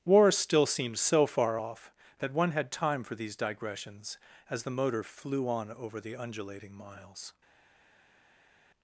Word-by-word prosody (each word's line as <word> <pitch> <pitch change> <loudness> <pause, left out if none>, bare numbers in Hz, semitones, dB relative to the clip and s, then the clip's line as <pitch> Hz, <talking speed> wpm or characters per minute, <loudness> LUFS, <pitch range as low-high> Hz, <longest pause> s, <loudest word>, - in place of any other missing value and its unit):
War 200 +2 +9
still 155 -4 +5
seemed 125 -7 -1
so 150 +2 +6
far 115 -3 +1
off 115 0 -8 0.3
that 135 0 -3
one 170 +3 +2
had 150 -5 -2
time 150 -5 -1
for 120 - -9
these 110 -2 -8
digressions 105 -1 -7 0.3
as 115 -2 -4
the 135 - -6
motor 125 -4 -1
flew 140 -2 -5
on 115 -3 -3
over 115 -2 -10
the 110 +3 -10
undulating 105 -4 -10
miles. 100 -1 -14
115 Hz, 150 wpm, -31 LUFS, 105-140 Hz, 0.3 s, War